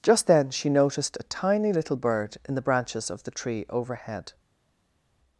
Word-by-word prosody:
Just 225 0 +6
then 150 -6 +6
she 135 +3 -2
noticed 140 0 +2
a - - -15
tiny 205 +2 +1
little 160 -5 -1
bird 110 -4 -2
in 135 - -5
the 135 - -2
branches 125 -4 -1
of - - -10
the - - -11
tree 115 -6 -6
overhead. 120 -4 -7
135 Hz, 165 wpm, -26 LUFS, 120-150 Hz, -, Just